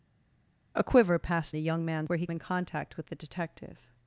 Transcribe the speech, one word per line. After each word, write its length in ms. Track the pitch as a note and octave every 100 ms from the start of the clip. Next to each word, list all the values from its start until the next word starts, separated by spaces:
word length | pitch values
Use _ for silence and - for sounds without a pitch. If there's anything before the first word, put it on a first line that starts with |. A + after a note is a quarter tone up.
| _ _ _ _ _ _ _ -
A 60 |
quiver 380 | - B3+ F#3+ E3+
passed 340 | - E3+ D#3
the 80 | D#3
young 240 | D#3+ E3
man's 260 | E3 D#3+ D#3
where 100 | E3+
he 80 | E3+
in 80 | E3
contact 580 | - F3+ F3 D3+ C#3+ -
with 120 | -
the 80 | D#3
detective. 720 | D3+ - E3 - - E3 - -